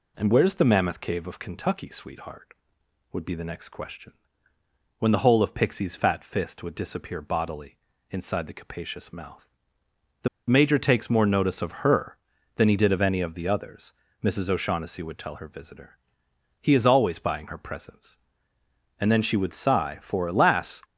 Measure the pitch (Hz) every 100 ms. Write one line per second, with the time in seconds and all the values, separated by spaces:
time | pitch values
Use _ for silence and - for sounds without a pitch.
0 | _ - 104 120 190 - 139 101 90 85
1 | - 87 87 - - 87 - - - -
2 | - 67 - - - - _ _ _ _
3 | _ - 80 82 82 80 - - 73 -
4 | - _ _ _ _ _ _ _ _ _
5 | 113 101 127 113 101 - 110 - 92 -
6 | 98 82 - 104 85 - 87 78 - 90
7 | - 80 76 82 82 76 71 _ _ _
8 | _ 95 - 92 78 - - - 82 -
9 | - 87 73 - _ _ _ _ _ _
10 | _ _ - _ - 131 143 147 - 123
11 | - 113 104 101 92 - 92 - 139 135
12 | - - _ _ _ - 110 101 104 92
13 | 98 92 85 82 87 101 104 - - _
14 | _ _ 107 101 92 90 - 85 85 -
15 | 80 76 78 73 76 76 - 78 67 _
16 | _ _ _ _ _ _ - 135 120 135
17 | 101 82 - 76 78 73 - 76 - _
18 | - _ _ _ _ _ _ _ _ _
19 | 101 110 107 104 95 - - 120 73 76
20 | - 98 87 95 175 92 - - _